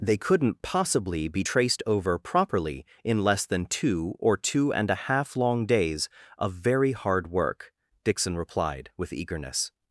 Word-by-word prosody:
"They 110 Hz, 0 st, +3 dB
couldn't 190 Hz, -, +2 dB
possibly 95 Hz, -, 0 dB
be 95 Hz, +5 st, -2 dB
traced 125 Hz, +3 st, +2 dB
over 95 Hz, -5 st, +1 dB
properly 80 Hz, -, 0 dB, 0.2 s
in 110 Hz, -3 st, +1 dB
less 100 Hz, -2 st, +3 dB
than 90 Hz, -2 st, -1 dB
two 85 Hz, -2 st, -1 dB
or -, -, +4 dB
two 145 Hz, 0 st, +1 dB
and 105 Hz, -4 st, +1 dB
a -, -, +4 dB
half 135 Hz, +7 st, -1 dB
long 120 Hz, -2 st, +1 dB
days 80 Hz, -10 st, +2 dB, 0.3 s
of 100 Hz, -2 st, -2 dB
very 130 Hz, +9 st, +2 dB
hard 95 Hz, -7 st, -1 dB
work," 90 Hz, +2 st, -2 dB, 0.3 s
Dixon 90 Hz, -2 st, +1 dB
replied 85 Hz, -, -4 dB
with -, -, -5 dB
eagerness. 70 Hz, -5 st, -4 dB
100 Hz, 160 wpm, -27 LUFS, 85-125 Hz, 0.3 s, or